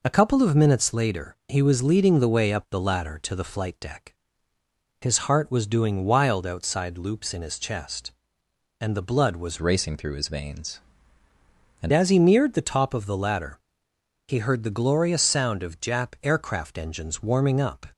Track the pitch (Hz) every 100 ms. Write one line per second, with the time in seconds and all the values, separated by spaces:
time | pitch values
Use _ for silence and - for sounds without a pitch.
0 | 131 - 214 269 233 147 151 127 - 117
1 | 113 90 - _ - 139 139 127 135 185
2 | 196 160 120 113 104 104 - 95 95 92
3 | 80 80 - 92 90 - 92 - 82 -
4 | - _ _ _ _ _ _ _ _ _
5 | 127 - - 147 151 123 104 113 110 98
6 | 95 127 139 98 90 90 - 95 87 87
7 | 92 110 - 87 82 - - 101 71 -
8 | - _ _ _ _ _ _ _ 110 101
9 | 92 127 131 85 87 - 82 92 - 76
10 | 76 71 - 73 71 78 80 - _ _
11 | _ _ _ _ _ _ _ _ - 151
12 | 185 190 170 220 285 196 - 135 135 127
13 | 101 98 101 101 73 - _ _ _ _
14 | _ _ - 127 110 127 110 101 123 151
15 | 175 165 - 143 127 101 87 82 - 120
16 | 123 - 139 156 - 92 80 - 80 80
17 | 80 - 104 127 139 135 131 - -